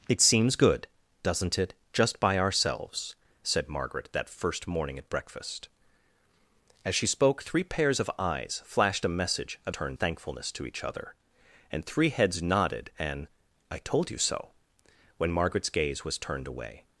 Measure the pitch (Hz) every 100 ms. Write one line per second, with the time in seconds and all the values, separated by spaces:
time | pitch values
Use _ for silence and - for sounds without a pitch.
0 | - 123 - 113 120 - 123 67 - _
1 | _ _ 92 85 90 - 90 - _ -
2 | 113 - 101 95 95 - - - - -
3 | - - _ _ - - 69 69 64 69
4 | - 73 - - 87 - - 85 71 67
5 | - 71 - - - - - _ _ _
6 | _ _ _ _ _ _ _ _ 98 -
7 | 98 - 139 139 - 160 185 - 147 127
8 | 107 - 92 69 - - - - 101 95
9 | 92 87 90 - - - - - 71 65
10 | 87 80 - 64 - - 67 - 67 -
11 | - - _ _ _ - _ 78 - -
12 | 160 131 101 87 85 98 87 58 - -
13 | 78 69 78 _ _ _ _ - - 135
14 | 175 - - - - _ _ _ _ _
15 | _ _ 85 85 87 98 - 87 73 69
16 | 80 - - 69 65 62 57 55 _ _